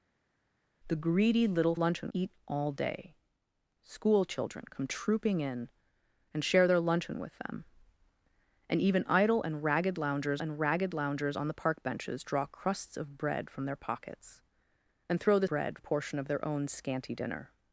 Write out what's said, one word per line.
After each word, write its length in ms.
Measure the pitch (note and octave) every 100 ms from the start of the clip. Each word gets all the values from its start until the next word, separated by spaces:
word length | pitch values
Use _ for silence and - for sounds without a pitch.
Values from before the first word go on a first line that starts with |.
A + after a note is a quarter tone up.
| _ _ _ _ _ _ _ _ -
The 60 | D#3+
greedy 500 | E3 F3 A3 A#3 A3+
little 300 | E3+ E3
luncheon 380 | E3+ E3+ E3+ F#3
eat 180 | F3+ F#3 _ -
all 240 | C#3+ D3
day. 440 | C#3+ C3 - - _ _ _ _ _ _ _
School 420 | - - G#3+ G#3
children 400 | F#3 - - - -
come 160 | - C3+
trooping 540 | - - A3 A3 F#3
in, 300 | C#3 B2 A#2+ _ _ _ _ _ _
and 100 | D#3
share 260 | - F#3 F3+
their 140 | F3+
luncheon 380 | E3+ E3+ - -
with 200 | - -
them, 240 | - - - - - _ _ _ _ _ _ _ -
and 120 | E3+
even 240 | F#3+ F#3 -
idle 340 | F3+ A3 A3+
and 200 | D#3+ D3+
ragged 340 | D3+ D3 F#3 F3+
loungers 440 | D3 C#3+ C#3+ C#3+
and 200 | D#3+ D3+
ragged 340 | D3+ E3+ F#3
loungers 440 | E3 C#3+ C#3+ C#3+ C#3+
on 120 | F#3
the 60 |
park 300 | - E3 D#3
benches 400 | B2+ C#3+ - C3
draw 220 | - C#3+ C#3+
crusts 520 | - - G3 - -
of 200 | D3 C#3+
bread 340 | D3 C#3+ -
from 140 | - C#3
their 100 | C#3
pockets, 680 | - A#2+ - - - - _ _ _ _ _ _ -
and 120 | F3
throw 180 | - G3+
the 100 | F#3+
bread 340 | D3 C3+
a 40 | -
portion 380 | - D3 - D3
of 100 | C#3
their 160 | C#3+
own 240 | D3+ D3 C#3+
scanty 460 | - - C3 -
dinner. 400 | A#2 - D#2 - _ _